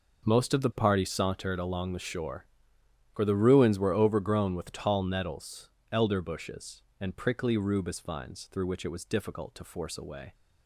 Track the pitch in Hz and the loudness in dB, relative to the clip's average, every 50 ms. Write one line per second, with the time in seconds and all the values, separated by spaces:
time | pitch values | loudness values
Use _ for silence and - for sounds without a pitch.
0 | _ _ _ _ - 107 110 120 123 - - 139 131 120 - - 110 104 101 98 | _ _ _ _ 2 4 4 4 4 2 0 2 0 -2 -2 2 4 4 4 4
1 | 92 - - - 98 95 95 - - 95 92 90 90 90 92 90 90 92 90 85 | 2 -2 -2 -2 0 -2 -2 -4 -4 -6 -4 -4 -4 -4 -4 -4 -4 -4 -6 -6
2 | - - - 90 80 69 65 - - _ _ _ _ _ _ _ _ _ _ _ | -8 -8 -6 -6 -6 -6 -8 -10 -14 _ _ _ _ _ _ _ _ _ _ _
3 | _ _ _ - 107 101 101 101 107 120 135 139 127 113 104 95 98 98 87 104 | _ _ _ -2 0 2 2 6 8 8 10 10 8 8 6 4 2 0 4 4
4 | 107 107 104 107 92 104 107 107 101 95 90 87 - - - - - 107 104 98 | 4 4 4 2 0 2 2 2 2 0 -2 -4 -8 -10 -14 -4 0 0 2 2
5 | 95 92 92 95 92 85 71 - - - - - - _ _ _ _ _ - 113 | 0 0 -2 -2 -4 -4 -8 -10 -12 -16 -16 -18 -20 _ _ _ _ _ 0 0
6 | 113 98 101 95 82 82 80 76 - - - - - - - - _ _ _ _ | 2 2 2 -2 -2 -4 -8 -8 -10 -12 -12 -12 -14 -16 -18 -20 _ _ _ _
7 | 98 92 90 - - 127 123 - - 120 117 107 98 98 101 101 90 90 90 - | -8 -8 -8 -2 -2 -2 -2 0 0 0 2 2 2 2 0 0 -2 -4 -8 -8
8 | - - 82 71 60 - 92 - - - - 95 92 90 92 - - 85 80 85 | -8 -8 -8 -8 -8 -12 -14 -16 -16 -8 -4 -4 -2 -2 -4 -4 -6 -8 -8 -8
9 | - _ - 104 - - 76 - 78 - _ - 87 - - 90 80 76 - - | -6 _ -4 -4 -4 -4 -10 -10 -12 -12 _ -16 -18 -12 -8 -8 -8 -8 -8 -12
10 | 80 80 73 69 67 92 _ _ _ _ _ _ _ | -12 -12 -12 -12 -14 -16 _ _ _ _ _ _ _